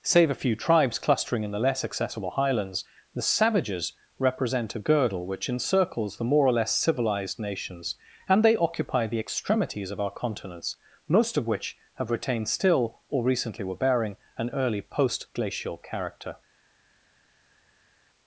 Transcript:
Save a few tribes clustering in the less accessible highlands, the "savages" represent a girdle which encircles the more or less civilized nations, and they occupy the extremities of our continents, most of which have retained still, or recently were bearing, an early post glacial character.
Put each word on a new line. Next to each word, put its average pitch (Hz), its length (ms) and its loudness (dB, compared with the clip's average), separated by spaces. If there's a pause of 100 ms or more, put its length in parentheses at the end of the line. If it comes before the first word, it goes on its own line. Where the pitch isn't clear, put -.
Save 170 280 4
a 131 40 0
few 120 200 0
tribes 131 420 2
clustering 127 460 0
in 104 80 -4
the 104 80 -4
less 131 260 0
accessible 104 460 -6
highlands, 113 540 -2 (280)
the 123 80 -4
"savages" 190 720 0 (240)
represent 127 580 0
a 113 40 -4
girdle 104 480 2
which 95 200 -4
encircles 123 720 0
the - 60 -4
more 139 240 4
or 127 60 4
less 113 180 2
civilized 107 680 0
nations, 98 560 -6 (320)
and 208 160 4
they 220 120 6
occupy 139 500 0
the 113 140 -2
extremities 113 720 -2
of 98 100 -6
our 101 120 0
continents, 101 680 -6 (280)
most 196 300 2
of 113 120 0
which - 280 -2 (200)
have 113 140 -4
retained 117 380 -2
still, 143 520 2 (100)
or 127 140 0
recently 120 400 0
were 92 120 -4
bearing, 117 400 0 (220)
an 120 140 -2
early 127 280 0
post - 540 -4
glacial 101 420 -4
character. 90 600 -8 (1900)